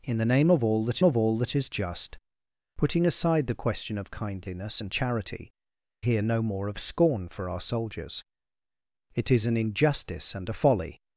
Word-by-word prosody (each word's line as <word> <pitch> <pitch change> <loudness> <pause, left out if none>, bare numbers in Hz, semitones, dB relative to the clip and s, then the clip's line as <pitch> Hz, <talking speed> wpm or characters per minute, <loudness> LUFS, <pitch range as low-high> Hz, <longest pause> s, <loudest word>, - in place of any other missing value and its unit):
In 120 -5 -3
the 115 - 0
name 135 +7 +4
of 175 -8 +5
all 110 0 +2
that 120 +9 0
of 170 -9 +5
all 110 0 +2
that 125 +4 -1
is 140 -2 +2
just, 90 -4 -3 0.6
putting 170 +4 +2
aside 165 -4 +3
the 120 - -2
question 110 -2 -1
of 100 -1 -8
kindliness 100 +1 -4
and 100 -3 -9
charity, 120 -5 -3 0.5
hear 115 -1 +1
no 115 +1 0
more 100 -2 -3
of 100 - -9
scorn 135 - +2
for 90 0 -8
our 90 -1 -6
soldiers. 115 +3 -3 0.9
It - - -1
is 120 -3 +5
an 115 -1 +1
injustice 115 +7 +1
and 95 -2 -9
a - - -4
folly. - - +1
115 Hz, 185 wpm, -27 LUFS, 100-130 Hz, 0.9 s, of